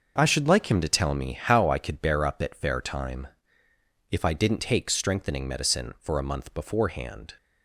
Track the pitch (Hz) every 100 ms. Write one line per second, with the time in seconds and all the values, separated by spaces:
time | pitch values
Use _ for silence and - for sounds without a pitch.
0 | _ - 151 - 143 202 - 101 78 -
1 | 80 71 65 - - 120 85 71 - 71
2 | 78 73 73 - - - 73 64 - 71
3 | 65 64 67 _ _ _ _ _ _ _
4 | _ - 85 78 107 107 - 107 - -
5 | - 98 - 69 67 64 - 69 58 -
6 | - 73 67 69 - - - 107 104 -
7 | 60 - 90 - _ _